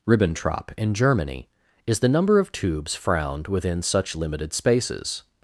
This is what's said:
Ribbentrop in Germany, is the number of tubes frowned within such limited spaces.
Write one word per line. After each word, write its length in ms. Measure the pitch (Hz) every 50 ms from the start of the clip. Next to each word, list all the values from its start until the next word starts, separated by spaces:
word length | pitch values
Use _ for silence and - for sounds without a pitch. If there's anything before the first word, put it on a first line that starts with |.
| _
Ribbentrop 640 | - 117 110 101 85 82 - - 80 - - - - - -
in 160 | 107 107 104
Germany, 560 | 101 127 139 135 101 80 69 65 64 60 _ _ _ _ _ _ _ _
is 140 | - 113 -
the 100 | - 123
number 300 | 135 160 190 196 214 202
of 120 | 185 -
tubes 440 | - - - 95 80 76 73 - -
frowned 540 | - - 101 90 80 76 69 69 73 80 98
within 340 | 98 92 90 92 87 87
such 340 | 87 - - 98 92 - -
limited 380 | 80 80 78 76 73 76 78 -
spaces. 720 | - - 123 120 123 - - - 50 - - - - _ _ _ _